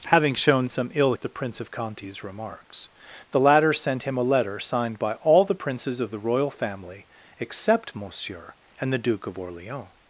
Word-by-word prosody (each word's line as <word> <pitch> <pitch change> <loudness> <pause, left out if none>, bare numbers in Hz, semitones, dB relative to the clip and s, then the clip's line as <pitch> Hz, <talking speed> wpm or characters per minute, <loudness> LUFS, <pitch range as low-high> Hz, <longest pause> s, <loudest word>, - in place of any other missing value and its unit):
having 150 -4 +4
shown 130 0 +4
some 125 0 -2
ill 140 -4 +3
at - - -6
the - - -6
Prince 120 -4 -7
of 115 - -10
Conti's 105 -4 -9
remarks, 105 +1 -8 0.4
the 135 - +2
latter 155 +3 +6
sent 140 -3 +1
him 135 -1 -4
a 125 - 0
letter 120 -6 0
signed 115 -3 -2
by 110 +1 -2
all 165 +5 +7
the 200 0 -1
princes 130 -5 -4
of 120 - -4
the 110 - -8
royal 125 +6 -1
family 95 -5 -9 0.3
except 225 - +2
Monsieur 100 -5 -4 0.3
and 130 -1 -3
the 130 - +1
Duke 115 -4 -3
of - - -10
Orleans. 90 -1 -12
125 Hz, 190 wpm, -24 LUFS, 105-140 Hz, 0.4 s, all